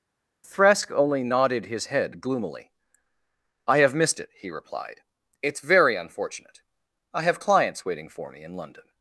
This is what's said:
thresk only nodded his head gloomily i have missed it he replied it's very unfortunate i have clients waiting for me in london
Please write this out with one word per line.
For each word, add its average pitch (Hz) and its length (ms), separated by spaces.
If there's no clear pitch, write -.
thresk 196 460
only 143 320
nodded 127 420
his 107 220
head 95 340
gloomily 98 500
i 131 120
have 139 160
missed 160 240
it - 180
he 95 140
replied - 500
it's 143 180
very 147 360
unfortunate - 680
i 165 80
have 165 180
clients 156 480
waiting 78 220
for 71 240
me 73 100
in 85 140
london 80 260